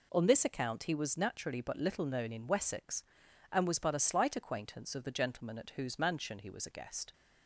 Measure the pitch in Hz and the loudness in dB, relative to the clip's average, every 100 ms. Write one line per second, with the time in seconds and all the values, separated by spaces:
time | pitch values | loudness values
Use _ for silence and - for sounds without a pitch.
0 | _ 175 180 285 269 - 120 113 - 151 | _ 4 8 6 6 0 -2 -2 -2 0
1 | 151 - 208 - 165 123 123 139 160 - | 0 0 0 0 -4 -4 -4 0 0 0
2 | 147 127 113 113 117 196 - - - - | 0 0 -2 -4 0 0 2 -4 -6 -10
3 | - - - - - 185 180 175 160 143 | -10 -20 -20 -20 0 2 2 2 2 2
4 | - 175 269 - - 113 107 - 113 139 | 2 4 2 0 -4 -6 -6 -10 -8 -6
5 | 127 127 127 120 117 113 - - 131 - | -4 0 0 0 -8 -8 -8 -6 -6 0
6 | 165 160 - 101 101 95 - - - - | 0 0 -6 -8 -8 -10 -10 -10 -10 -10
7 | - _ _ _ | -10 _ _ _